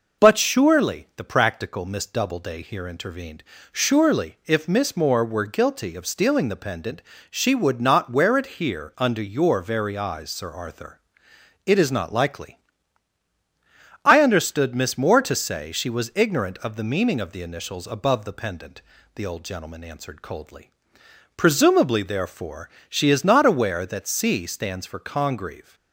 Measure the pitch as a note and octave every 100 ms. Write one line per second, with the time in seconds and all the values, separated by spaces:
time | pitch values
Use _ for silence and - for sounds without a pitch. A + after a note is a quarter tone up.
0 | _ _ G#3+ G#3+ - B3+ C#4+ D#4 E3 D2+
1 | - - - C3 A2+ - G#2 G2+ F2+ G2
2 | - A#2+ G2+ F2 F2 E2 E2+ G2+ F2+ E2+
3 | G2 F2 E2+ D#2 _ - - - - C#4+
4 | D#4+ D#3 D#2+ _ - D#3 - G3+ C#4+ -
5 | D3+ A#2+ A#2 A2 G#2 D3+ B3+ - F#2+ E2+
6 | - - A#2 F#3 C3+ F#2 G#2 E2+ E2+ E2+
7 | _ - _ - B3 C4+ D#3 A#2+ B2+ D#3+
8 | - A#2+ F#3 C4 C4 - D#3+ E2 D2 -
9 | B2 A2 G2+ A2 E3+ G#2 F2 A2+ G#2 G2+
10 | G2+ D#2+ D#2 - F2+ F2 E2+ - - -
11 | _ _ _ - _ _ - G3 C#3+ B2+
12 | E2 A2 C#3 - D#2+ _ _ _ _ _
13 | _ _ _ _ _ _ _ _ - -
14 | - C4+ C#4+ F#3+ - - C3+ A#2+ B2+ -
15 | C#3+ B3 C4 B2+ - F2 D2+ - B2+ A#2
16 | A#2 - A3+ E3 F#2+ F2+ A#2 A2 A2 D3+
17 | A#3+ C#3 F2+ F#2+ E2+ E2+ - F#2 - A2
18 | C3+ B2 G#2 - A2 F2 D2 - _ _
19 | _ - F#2+ E2+ E2+ F#2 D#2 E2 E2+ D2+
20 | - D#2 - F2 C#2+ - - _ _ _
21 | _ - _ - E3+ C#3+ D#4+ F#4 E3+ A2
22 | F#2+ G2 F2+ - E2+ C#2+ E2+ - _ -
23 | D3 C#3+ F#3 B3+ D4+ C#3+ G#2+ F2 F#2+ G2+
24 | - - A#3 C#3 E2+ - G#2 F#2 - G2
25 | - C#3+ C#3+ A#2+ F2+ C2 _ _ _